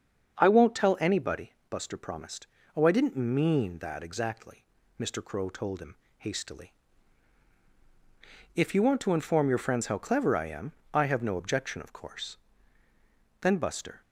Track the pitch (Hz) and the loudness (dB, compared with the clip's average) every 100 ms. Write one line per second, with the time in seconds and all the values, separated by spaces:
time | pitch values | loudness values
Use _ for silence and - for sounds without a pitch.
0 | _ _ _ - 185 220 233 233 196 185 | _ _ _ 4 8 8 6 4 2 2
1 | 165 196 110 82 90 _ _ 95 - - | 2 2 0 -6 -8 _ _ -10 -8 -10
2 | - 80 76 - - _ _ - 160 196 | -8 -10 -10 -16 -18 _ _ 2 4 4
3 | 285 135 120 131 160 156 101 85 85 73 | 0 0 0 2 4 2 0 -6 -8 -8
4 | 87 92 113 - - - _ _ _ - | -8 -4 -4 -6 -16 -20 _ _ _ -10
5 | 117 - - 101 92 - 104 95 80 - | -8 -8 -6 -6 -6 -6 -6 -6 -12 -18
6 | _ _ 110 95 - 76 90 _ _ _ | _ _ -8 -8 -10 -16 -20 _ _ _
7 | _ _ _ _ _ _ _ _ _ _ | _ _ _ _ _ _ _ _ _ _
8 | _ _ - - - - 165 196 226 269 | _ _ -20 -20 -8 -2 0 2 2 2
9 | - 165 - 160 143 123 - 123 - 101 | 0 0 2 2 4 2 0 -2 -2 -4
10 | - 262 214 98 80 76 120 _ _ 147 | 0 0 2 0 -2 -8 -12 _ _ -2
11 | 139 131 117 90 87 135 - - 73 - | 0 0 -2 -4 -2 -4 -4 -12 -14 -16
12 | - - - - _ _ _ _ _ _ | -18 -14 -16 -16 _ _ _ _ _ _
13 | _ _ _ _ 180 196 87 - - - | _ _ _ _ 0 2 0 -6 -12 -18
14 | _ | _